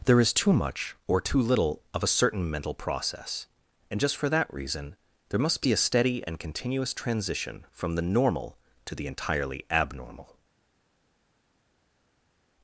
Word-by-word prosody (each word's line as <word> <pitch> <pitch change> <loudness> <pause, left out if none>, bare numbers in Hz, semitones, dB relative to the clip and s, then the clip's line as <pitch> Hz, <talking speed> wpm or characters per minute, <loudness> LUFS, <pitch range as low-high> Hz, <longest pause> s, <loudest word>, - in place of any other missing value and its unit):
There 120 -1 +8
is 115 -1 +6
too 200 - +5
much 185 - 0
or 95 - +2
too 140 - +1
little 120 -11 +2
of - - -3
a - - +5
certain 90 -5 +3
mental 75 -1 -4
process - - -4 0.5
and 105 - -2
just 140 +3 +2
for 145 - 0
that 160 +1 +2
reason 70 +1 -6 0.3
there - - 0
must - - +2
be - - +3
a - - +5
steady 125 0 +2
and 80 0 -7
continuous 125 - -3
transition 110 -6 -3
from 85 -1 -4
the 85 - 0
normal 115 +9 +1 0.3
to - - -8
the 70 - -6
entirely 70 0 -3
abnormal. 65 -2 -2
100 Hz, 150 wpm, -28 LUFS, 75-125 Hz, 0.5 s, There